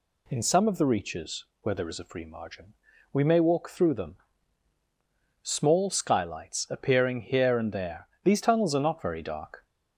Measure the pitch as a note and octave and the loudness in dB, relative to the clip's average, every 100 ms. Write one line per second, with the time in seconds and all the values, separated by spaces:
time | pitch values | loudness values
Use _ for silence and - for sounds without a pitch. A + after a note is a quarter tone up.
0 | _ _ _ B2+ - F3 A3 F#3 D3 G#2+ | _ _ _ -4 2 4 2 2 2 2
1 | - F2+ D#2+ - - _ A2 F#2+ E2 D#2+ | -2 -10 -10 -12 -14 _ -4 -4 -4 -8
2 | E2+ F2 D#2+ E2 E2+ - F#2 _ _ _ | -10 -12 -12 -14 -14 -16 -20 _ _ _
3 | _ C#3 C#3+ E3+ E3 E3+ - - F3 A2+ | _ 0 2 4 4 0 -4 0 0 0
4 | E2 E2 _ _ _ _ _ _ _ _ | -6 -12 _ _ _ _ _ _ _ _
5 | _ _ _ _ - - D3 F3 G3 - | _ _ _ _ -10 0 4 4 2 -4
6 | - G#2+ E2+ D#2+ D#2 - - C3+ - B2+ | 0 0 0 -10 -10 -10 -8 -6 2 2
7 | B2+ B2 G2 C3 B2+ A#2+ A2 G2 F2 E2 | 2 -2 -2 2 2 2 -2 -4 -6 -8
8 | - _ F3 G#3 - A3+ G3 C#3 D3 D#3+ | -18 _ 2 2 2 2 2 0 0 -2
9 | F2 E2 D#2+ D2+ D#2 - _ _ _ | -6 -6 -8 -8 -10 -20 _ _ _